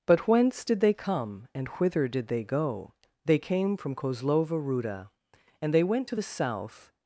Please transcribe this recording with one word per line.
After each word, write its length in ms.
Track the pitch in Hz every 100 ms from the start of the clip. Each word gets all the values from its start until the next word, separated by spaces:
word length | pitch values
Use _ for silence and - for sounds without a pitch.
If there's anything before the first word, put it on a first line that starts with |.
"But 220 | - 170 -
whence 380 | 233 254 -
did 140 | - 220
they 140 | 214
come, 540 | 208 - 175 110 101 117
and 140 | 135 131
whither 400 | - 180 170 131
did 200 | 127 110
they 160 | 120
go?" 500 | 107 139 156 104 - _ _ _
"They 140 | 156 151
came 380 | - 185 196 202
from 180 | 143
Kozlova 640 | 131 135 120 135 156 156 160
Ruda, 500 | 139 127 113 95 98 _ _ _ _ _
and 120 | 156
they 100 | 165
went 240 | 180 233 254
to 80 |
the 100 | 214
south. 680 | 196 - 135 104 107 - - _